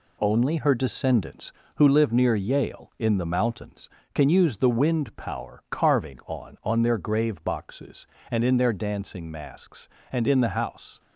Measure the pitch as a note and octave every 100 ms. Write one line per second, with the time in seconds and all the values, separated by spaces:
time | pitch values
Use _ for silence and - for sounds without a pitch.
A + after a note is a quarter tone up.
0 | _ _ G#2 A2 B2+ D#3+ C#3+ A#2+ C3 -
1 | C3 A#2+ C#2 - - _ _ - D3 C#3+
2 | C#3+ A#2+ B2+ A2 G2 C#3 F#2+ C#2+ - _
3 | A2 G2+ E2 F2 A2+ - B1 - - _
4 | _ - C#3+ F3+ E3+ G#2+ B2+ A#2 D3+ D#3+
5 | C#3+ - - C2 B1 B1+ _ - D#3+ C3
6 | D#2+ C2+ - D#2 B1+ - A2 A2+ A#2 A2+
7 | G2 G#2+ A2+ G2+ - D#2 - - - -
8 | - _ - A#2 A#2+ B2+ B2 G2 G#2 G2+
9 | G2 F#2 E2 D#2 C#2+ - - - - _
10 | _ B2+ A#2+ C3+ A#2 G#2+ A2+ - - -
11 | _